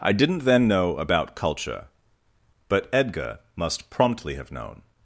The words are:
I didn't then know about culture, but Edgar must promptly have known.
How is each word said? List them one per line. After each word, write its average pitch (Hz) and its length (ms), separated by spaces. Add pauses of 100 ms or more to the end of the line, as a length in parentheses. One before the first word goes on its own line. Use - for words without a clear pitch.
I 101 120
didn't 147 320
then 123 220
know 90 300
about 80 380
culture, 67 500 (840)
but 98 220
Edgar 82 480 (160)
must - 360
promptly 113 440
have 67 160
known. 53 300 (240)